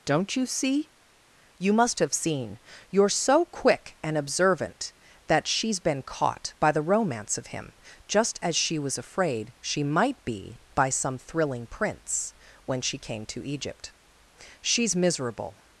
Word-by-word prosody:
Don't 160 +7 +1
you 260 -1 +1
see 280 +4 0 0.7
you 200 +3 +3
must 235 +2 +4
have 140 - +2
seen, 130 -11 -1 0.3
you're 200 +1 +6
so 270 - +5
quick - - +1
and 155 -1 -2
observant 150 +6 +1 0.3
that - - +4
she's 220 -4 +1
been 160 -6 -1
caught - - -3
by 155 - +6
the 155 0 0
romance 170 - +1
of - - -11
him, - - -12 0.3
just 215 +3 +2
as 170 -2 -1
she 160 +1 +3
was 140 -3 -2
afraid 125 - -3
she 150 - -1
might 210 - +1
be 115 0 -8
by 135 -2 +3
some 130 0 0
thrilling 135 -6 -3
prince, - - -3 0.3
when 130 -1 -3
she 135 - -1
came 110 -5 -9
to - - -8
Egypt. 140 -1 -8 0.7
She's 230 -6 +3
miserable. 155 - -1
155 Hz, 150 wpm, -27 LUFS, 130-200 Hz, 0.7 s, you're